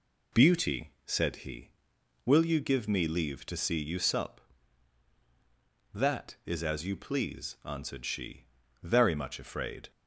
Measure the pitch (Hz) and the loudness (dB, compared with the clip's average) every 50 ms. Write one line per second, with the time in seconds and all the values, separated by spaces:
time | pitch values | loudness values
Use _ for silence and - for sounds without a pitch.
0 | _ _ _ _ _ _ _ 110 135 170 90 - - 78 69 62 67 - _ _ | _ _ _ _ _ _ _ 8 8 8 8 4 0 -2 -2 -4 -6 -12 _ _
1 | _ - - - 85 73 69 - - 67 62 58 - - _ _ _ _ _ _ | _ -6 0 2 2 0 0 -4 -10 -10 -10 -10 -14 -18 _ _ _ _ _ _
2 | _ _ _ _ _ 120 139 160 165 165 165 151 127 - 135 127 107 104 104 95 | _ _ _ _ _ 4 6 6 6 4 0 0 2 2 0 0 2 0 2 2
3 | 85 78 80 87 82 73 69 65 - - 87 82 - - 85 80 73 73 85 90 | 2 2 2 0 0 -2 -4 -8 -8 -8 -6 -4 -2 -2 0 -2 0 -2 -2 -2
4 | - - - 120 95 - - - _ _ - _ _ _ _ _ _ _ _ _ | -2 0 0 -2 -4 -4 -10 -18 _ _ -20 _ _ _ _ _ _ _ _ _
5 | _ _ _ _ _ _ _ _ _ _ _ _ _ _ _ _ _ _ - 98 | _ _ _ _ _ _ _ _ _ _ _ _ _ _ _ _ _ _ -4 -2
6 | 123 143 139 104 - - - _ _ - 87 76 80 78 78 76 78 95 98 85 | 0 0 0 -2 -8 -12 -18 _ _ -4 -4 -2 0 -2 -2 -2 -2 -4 -4 -4
7 | - - 135 143 110 71 69 67 - - - _ - - 73 69 67 - - 64 | -4 -4 -2 -2 -2 -2 -4 -8 -10 -12 -12 _ -8 -8 -8 -6 -6 -8 -10 -8
8 | 60 - - - 62 55 - - _ _ _ _ _ _ _ _ - 85 107 123 | -6 -6 -6 -6 -8 -10 -12 -16 _ _ _ _ _ _ _ _ -4 2 4 4
9 | 120 98 80 73 69 65 - - 67 - - 73 65 57 55 - - - _ _ | 6 4 4 0 -2 -6 -8 -12 -12 -8 -6 -6 -6 -6 -6 -10 -16 -18 _ _
10 | _ | _